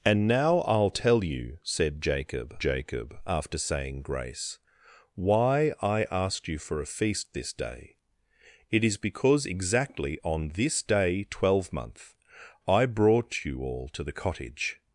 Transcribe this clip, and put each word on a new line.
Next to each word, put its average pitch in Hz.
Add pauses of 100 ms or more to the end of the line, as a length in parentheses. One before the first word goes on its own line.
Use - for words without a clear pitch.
"And 104
now 147
I'll 107
tell 117
you," 62
said 76
Jacob 67
Jacob, 65
after 82
saying 69
grace, 65 (560)
"why 120
I 107
asked 92
you 78
for 76
a -
feast -
this -
day. 62 (720)
It 110
is 107
because 135
exactly 90
on 80
this 107
day 98
twelvemonth 90 (520)
I 104
brought 110
you 65
all 64
to -
the 71
cottage. - (120)